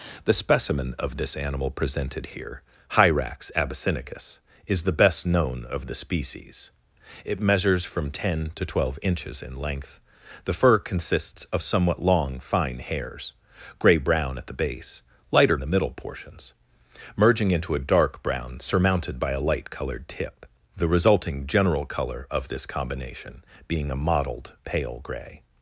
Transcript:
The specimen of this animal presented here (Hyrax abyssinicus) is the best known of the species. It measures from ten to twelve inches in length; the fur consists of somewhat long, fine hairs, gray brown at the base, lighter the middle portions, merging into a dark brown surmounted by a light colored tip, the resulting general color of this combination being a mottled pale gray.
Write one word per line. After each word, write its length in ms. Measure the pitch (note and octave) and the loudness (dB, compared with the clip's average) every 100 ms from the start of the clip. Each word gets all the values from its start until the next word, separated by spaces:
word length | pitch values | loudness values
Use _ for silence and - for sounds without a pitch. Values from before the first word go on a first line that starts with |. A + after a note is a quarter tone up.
| - - | -16 -6
The 80 | - | 0
specimen 600 | - - C#3 - C#2+ B1+ B1+ | 0 2 2 2 0 -2 -4
of 200 | C#2 C#2 | -6 -4
this 180 | C#2+ | -4
animal 340 | C#2 C#2+ C2+ C2+ | -2 -4 -4 -4
presented 580 | - C#2 D2 C2 D2 B1 | -4 -4 -2 -4 -6 -10
here 360 | - A1 B1 _ _ _ | -12 -12 -12 _ _ _
(Hyrax 600 | - F#2+ D2 A#1 - - | 4 6 4 -2 -8 -4
abyssinicus) 840 | - C#2 - - D2 - - - - _ _ | -2 -2 -2 -2 -2 -6 -10 -12 -14 _ _
is 180 | - F#2 | -2 0
the 80 | F2+ | 0
best 340 | D#2+ G2+ - | 4 4 4
known 400 | F2 F2 C#2 B1 | 2 2 0 -4
of 220 | A#1+ C2+ B1+ | -6 -8 -4
the 80 | |
species. 760 | A#1+ - D#2 C#2 - G1+ - - _ _ _ - - | -6 -2 -2 -2 -6 -10 -10 -10 _ _ _ -20 -14
It 140 | - G2+ | -8 0
measures 460 | G2+ G2+ G2 F2+ | 2 4 4 2
from 240 | - - D2 | 0 -4 -4
ten 420 | - G2 D#2+ D#2 | -2 -2 -2 -4
to 100 | - | -6
twelve 320 | D#2+ - C2 C#2 | -4 0 -2 -2
inches 400 | F#2+ F2+ - B1 | -2 -2 -4 -8
in 120 | - | -8
length; 460 | C2 D2 C#2 - - _ _ - - | -6 -6 -6 -10 -18 _ _ -20 -8
the 80 | - | -4
fur 260 | F#2+ B2+ G#2+ | 4 6 6
consists 640 | - F2+ - F2 - - | 2 -2 0 0 -2 -6
of 160 | - F2 | -4 -2
somewhat 420 | - G2+ F2 - | 0 2 2 2
long, 380 | F2+ F2+ C#2 C2 | 4 4 2 -6
fine 380 | - F#2+ C#2+ B1 | -2 0 0 -4
hairs, 560 | - D2+ A#1+ G#1 - _ _ - - - | -6 -6 -6 -10 -14 _ _ -20 -20 4
gray 200 | G#2 D#2+ | 6 6
brown 400 | D2 D#2+ C#2 C2 | 4 2 2 -6
at 80 | - | -10
the 80 | |
base, 480 | B1+ D2+ B1 - - _ _ _ | -4 -2 -2 -10 -12 _ _ _
lighter 260 | C#3+ C3+ D2+ | 4 6 4
the 60 | C2+ | 2
middle 260 | F#2 D2 | 2 0
portions, 640 | - - - - - - _ _ _ _ - - - | -4 -12 -12 -16 -14 -14 _ _ _ _ -20 -10 6
merging 340 | A2 A#2 G2+ | 6 6 2
into 240 | F2 - | 2 0
a 60 | D2+ | -4
dark 420 | C#2 F#2 D2 - | 4 4 4 0
brown 380 | C2+ C2 B1 B1+ | -4 -4 -6 -8
surmounted 580 | - F#2+ F#2+ F#2 - B1+ | 0 4 4 2 -2 -4
by 140 | C#2+ | -2
a 80 | C2+ | 0
light 300 | D2+ D2 - | 0 -2 -4
colored 360 | - C#2 A#1+ - | -8 -6 -6 -10
tip, 380 | - A1 _ - _ _ - | -8 -8 _ -20 _ _ -2
the 120 | E2 | 2
resulting 600 | E2+ G2 G2+ F2 C#2 C#2 | 4 6 4 2 -6 0
general 380 | G2+ F#2+ D2 C#2+ | 2 4 2 -2
color 420 | - B1+ A#1+ C2 | -4 -4 -6 -4
of 180 | C#2+ C2+ | -6 -4
this 180 | C2+ - | -6 -4
combination 800 | D2+ B1+ C2+ B1+ - - G#1+ _ - - | -4 -4 -6 -8 -12 -14 -18 _ -20 -6
being 240 | D#2+ C#2+ | -4 -2
a 60 | C2+ | -2
mottled 580 | D#2 D#2 C#2 A#1 - - | 2 2 0 -6 -12 -16
pale 360 | - D#2+ B1 A#1+ | -4 -4 -2 -8
gray. 420 | C2 A#1+ G1+ D#2 _ _ | -8 -10 -10 -18 _ _